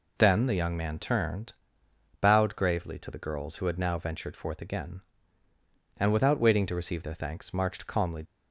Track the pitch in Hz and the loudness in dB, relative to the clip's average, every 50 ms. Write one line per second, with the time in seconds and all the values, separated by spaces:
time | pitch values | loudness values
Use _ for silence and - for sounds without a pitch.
0 | _ _ _ _ - 196 185 104 127 135 107 90 85 85 87 82 82 78 78 82 | _ _ _ _ 6 6 6 4 2 2 2 0 0 0 0 -2 -2 -4 -4 -6
1 | - - 123 110 82 78 80 98 113 - - _ _ _ _ _ _ _ _ _ | -2 0 0 0 0 -2 -4 -6 -8 -12 -16 _ _ _ _ _ _ _ _ _
2 | _ _ _ _ - 101 107 107 107 104 - - 95 90 85 85 - - 78 78 | _ _ _ _ 4 6 6 6 4 2 0 0 0 0 0 0 -4 -8 -12 -10
3 | - - 76 73 - 78 76 73 71 76 - - 95 90 85 90 92 90 87 82 | -10 -12 -12 -8 -6 -6 -4 -4 -6 -8 -6 -4 -2 -2 0 0 0 0 0 -2
4 | - 82 80 - - 80 - - - 82 76 - 85 - 110 95 76 85 87 92 | -4 -6 -6 -6 -8 -10 -10 -6 -8 -8 -6 -6 -6 -6 -6 -6 -6 -8 -10 -12
5 | - _ _ _ _ _ _ _ _ _ _ _ _ _ _ _ _ _ _ - | -14 _ _ _ _ _ _ _ _ _ _ _ _ _ _ _ _ _ _ 0
6 | 98 104 107 117 135 139 147 - 117 113 104 104 98 90 90 87 85 - 92 82 | 2 2 4 4 4 4 4 6 6 6 6 6 2 0 -2 -4 -2 -2 -4 -4
7 | - 78 80 - 78 73 78 80 - - - 92 95 90 - - - - - 110 | -4 -6 -6 -6 -6 -6 -6 -8 -10 -6 -2 -2 -2 -2 -2 -6 -12 -4 0 0
8 | 95 87 82 78 78 _ _ _ _ _ | 0 0 -2 -8 -10 _ _ _ _ _